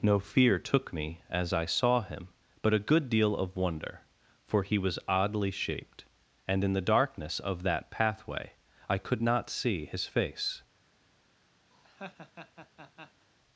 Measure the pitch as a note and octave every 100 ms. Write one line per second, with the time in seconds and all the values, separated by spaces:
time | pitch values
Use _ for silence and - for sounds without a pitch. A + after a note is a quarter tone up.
0 | G#2 G2+ - - B2+ F2+ - C3+ - D#2+
1 | D#2 E2+ - F2 F2 F2 E2 - B2 B2
2 | G#2 - F#2 _ _ _ A2 G#2+ G2+ D#3+
3 | C3+ A2+ G#2+ G#2 F#2 F#2 F#2 D#2+ - -
4 | _ _ _ _ _ G#2+ F#2+ G#2 F#2 E2+
5 | - F#2+ G2+ G#2 G2 - - D2+ - -
6 | - _ _ _ - F#2+ G2 F#2+ F#2 A2
7 | C3+ - D2+ - F2 F2+ F2+ E2 - -
8 | A2 G2+ - C#2+ - _ _ _ - G2
9 | - A#2 A#2 A#2+ - - A#2+ F#2 D2+ F2+
10 | - B2 E2+ - - - _ _ _ _
11 | _ _ _ _ _ _ _ _ _ _
12 | F#3+ - D3+ - D3+ - D3+ - D3 -
13 | D3 _ _ _ _